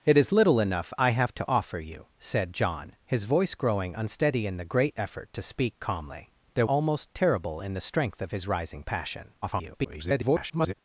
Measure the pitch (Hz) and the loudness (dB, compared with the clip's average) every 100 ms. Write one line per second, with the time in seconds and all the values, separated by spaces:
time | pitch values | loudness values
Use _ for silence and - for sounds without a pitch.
0 | - 147 135 208 208 117 101 90 - - | 6 6 6 6 6 6 4 0 -4 0
1 | 127 117 123 - - 123 - 87 78 80 | 2 4 0 -2 0 0 0 -8 -8 -12
2 | - _ - 117 90 - 101 78 - _ | -16 _ -2 -2 -2 0 0 -2 -10 _
3 | _ 123 101 156 190 - 123 101 92 87 | _ -4 2 2 2 0 0 0 -2 -4
4 | 110 - 151 131 104 92 85 123 139 - | -6 0 2 2 -2 -4 -2 0 0 -2
5 | 101 - - - - - 123 _ - 90 | -6 -6 -10 -8 -8 -2 -4 _ -4 -4
6 | 73 71 - _ _ - 117 143 156 151 | -6 -12 -16 _ _ 0 2 2 2 -2
7 | - - 185 104 85 80 98 95 - - | -4 0 2 2 -2 -6 -6 -4 -2 -2
8 | 127 - 95 101 92 90 82 73 - 95 | -2 -4 -6 -6 -2 -2 -4 -10 -6 -4
9 | 78 - - _ 107 95 85 - 139 76 | -4 -10 -12 _ -6 -4 -6 -8 -8 -6
10 | 80 135 107 160 - 160 160 - | -2 0 2 0 0 -2 -2 -2